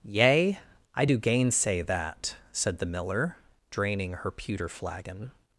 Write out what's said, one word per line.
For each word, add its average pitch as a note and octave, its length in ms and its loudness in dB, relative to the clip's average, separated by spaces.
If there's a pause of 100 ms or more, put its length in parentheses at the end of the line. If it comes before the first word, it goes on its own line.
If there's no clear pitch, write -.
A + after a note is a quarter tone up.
"Yea, C#3 560 4 (360)
I C3+ 100 2
do C#3 140 4
gainsay A2+ 640 2
that," E2 540 -4 (160)
said F#2 260 -2
the - 80 -2
miller, F#2 500 -2 (340)
draining G2 440 0
her F#2 180 -6
pewter F#2 360 -4
flagon. F#2+ 640 -8 (260)